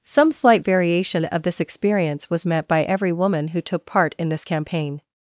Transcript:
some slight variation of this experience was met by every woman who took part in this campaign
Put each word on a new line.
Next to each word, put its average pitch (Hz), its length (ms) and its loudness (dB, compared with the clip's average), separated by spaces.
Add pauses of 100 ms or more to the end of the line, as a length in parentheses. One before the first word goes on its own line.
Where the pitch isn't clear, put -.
some 311 260 4
slight 233 320 4
variation 180 600 0
of 165 180 -4
this 175 160 -2
experience 170 680 -2
was 170 160 -2
met 165 220 0
by 160 160 2
every 190 300 -2
woman 165 360 0
who 170 120 -4
took - 240 -6
part 175 320 0
in 165 120 -2
this 156 160 -4
campaign 151 580 -4 (220)